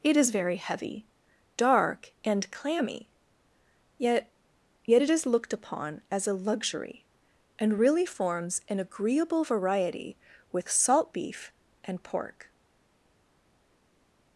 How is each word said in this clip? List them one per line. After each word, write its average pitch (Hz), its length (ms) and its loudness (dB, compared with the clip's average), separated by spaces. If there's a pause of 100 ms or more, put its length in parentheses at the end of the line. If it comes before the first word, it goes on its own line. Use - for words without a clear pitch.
It 302 140 4
is 254 140 4
very 180 240 0
heavy, - 520 -8 (500)
dark, 233 560 2 (100)
and 202 260 0
clammy, - 600 -4 (880)
yet 240 340 0 (500)
yet 233 200 6
it 285 100 2
is 320 160 2
looked 233 260 0
upon - 560 -8
as 196 160 -2
a 208 80 0
luxury, 208 720 -4 (540)
and 214 220 2
really 302 260 4
forms 175 600 -4
an 202 120 -2
agreeable 294 640 -2
variety 190 720 -2 (360)
with 180 180 -6
salt - 460 2
beef - 400 -10 (320)
and 185 180 -8
pork. - 480 -10 (1800)